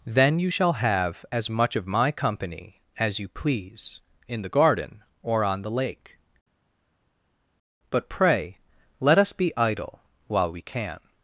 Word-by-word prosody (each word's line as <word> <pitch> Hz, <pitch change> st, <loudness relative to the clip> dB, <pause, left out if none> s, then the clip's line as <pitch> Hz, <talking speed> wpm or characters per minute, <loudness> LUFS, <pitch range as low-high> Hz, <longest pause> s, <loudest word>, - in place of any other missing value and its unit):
Then 130 Hz, +7 st, +5 dB
you 180 Hz, +1 st, +1 dB
shall 180 Hz, -2 st, +3 dB
have 95 Hz, -, 0 dB
as 115 Hz, -1 st, -1 dB
much 115 Hz, +2 st, +1 dB
of 105 Hz, -4 st, -2 dB
my 115 Hz, +9 st, +2 dB
company 90 Hz, -, -5 dB, 0.2 s
as 110 Hz, -2 st, 0 dB
you 100 Hz, -, -7 dB
please 115 Hz, -, -3 dB, 0.3 s
in 115 Hz, -3 st, -5 dB
the 95 Hz, -, -8 dB
garden 105 Hz, +3 st, +3 dB, 0.2 s
or 115 Hz, -2 st, +1 dB
on 95 Hz, -1 st, -1 dB
the 105 Hz, +2 st, -7 dB
lake. 130 Hz, +2 st, -5 dB, 1.7 s
But -, -, -1 dB
pray -, -, +2 dB, 0.4 s
let 145 Hz, +6 st, +6 dB
us 200 Hz, 0 st, +6 dB
be 180 Hz, -4 st, -1 dB
idle 115 Hz, -3 st, -1 dB, 0.2 s
while 85 Hz, -2 st, +1 dB
we 85 Hz, 0 st, -11 dB
can. -, -, -7 dB
115 Hz, 150 wpm, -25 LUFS, 100-130 Hz, 1.7 s, let